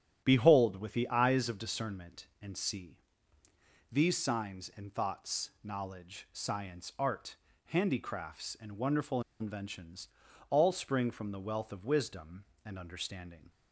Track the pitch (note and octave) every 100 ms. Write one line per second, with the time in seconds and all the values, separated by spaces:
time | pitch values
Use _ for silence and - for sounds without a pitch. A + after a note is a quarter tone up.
0 | _ _ - C3 D3+ C#3+ A#2 F#2+ G#2 A#2+
1 | A#2+ A#2+ B2 C3 A2+ F#2+ A2 - A2+ F#2+
2 | F2 F2 - _ G2+ F#2 - G2+ F2 -
3 | _ _ _ _ _ _ _ _ _ B2
4 | E3+ - - A#2 G#2 F#2+ F2+ - G2+ -
5 | G2+ F2+ - - - _ G#2 G2+ G2 F#2
6 | F2 F#2+ - - - G#2 F#2+ F2 - -
7 | C3+ G#2 - - _ _ _ E3 G3+ C3+
8 | - G2 D#2+ - - - G#2+ G2+ C3 D3
9 | - B2+ A#2 _ A2 G#2 G2+ - E2 F2+
10 | - _ - - - C#3+ F3+ - - C3+
11 | A#2+ - G#2 G2 G2 A2 A2 F#2+ G#2+ D3+
12 | A#2+ F#2 D#2 F2+ G#2 _ A2 F#2 F2 F2
13 | - F#2+ F2 E2 D2+ _ _